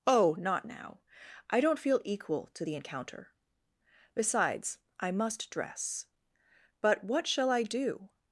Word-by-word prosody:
"Oh, 220 -12 +7
not 185 +1 0
now; 240 +2 -13 0.5
I - - +4
don't 310 +1 +4
feel 270 -3 +3
equal 200 -7 -4
to 165 - -6
the 155 -2 -3
encounter; 145 - -9 0.8
besides, 220 -2 +2 0.2
I 185 -1 -1
must 225 +3 -1
dress. - - -4 0.8
But 210 -1 +4
what 300 - 0
shall 260 -5 +3
I 240 -2 +4
do? 230 -4 -3
220 Hz, 135 wpm, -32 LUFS, 195-250 Hz, 0.8 s, Oh